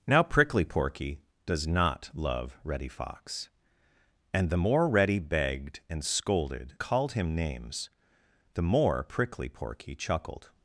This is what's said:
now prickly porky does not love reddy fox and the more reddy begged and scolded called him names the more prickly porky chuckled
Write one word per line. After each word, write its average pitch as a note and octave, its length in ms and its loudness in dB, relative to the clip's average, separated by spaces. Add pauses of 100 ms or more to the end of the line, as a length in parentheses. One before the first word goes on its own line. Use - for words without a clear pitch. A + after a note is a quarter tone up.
now D3+ 160 6
prickly C#3+ 420 4
porky C#2 560 -2 (240)
does D2+ 220 -2
not F2 480 2
love C2 480 -4
reddy C2+ 240 -6
fox - 640 -10 (840)
and F#2 160 2
the F2+ 80 2
more C3+ 320 4
reddy G2+ 300 6
begged C#2+ 600 -2 (100)
and D#2 120 -4
scolded C#2 720 -2
called C3 360 -2
him E2+ 220 0
names C2 540 -6 (640)
the - 80 -4
more F2 420 2
prickly - 460 -4
porky C2 460 -12
chuckled - 560 -6 (140)